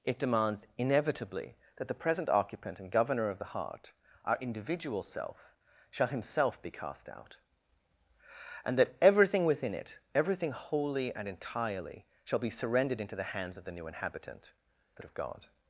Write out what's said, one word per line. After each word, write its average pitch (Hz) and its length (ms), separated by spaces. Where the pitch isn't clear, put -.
It 127 160
demands 110 480
inevitably 131 760
that 131 100
the 127 60
present 165 340
occupant 101 520
and 95 120
governor 117 380
of 98 80
the - 160
heart, - 380
our 113 160
individual 120 640
self, - 500
shall - 180
himself 131 540
be 85 100
cast - 360
out, - 300
and 123 140
that - 200
everything 196 460
within 135 300
it, - 260
everything 165 360
wholly 139 640
and 104 120
entirely, 95 760
shall - 160
be 117 120
surrendered 127 500
into 104 140
the 95 160
hands 90 260
of 87 80
the 92 60
new 85 160
Inhabitant, - 680
the - 80
Of - 120
God. - 320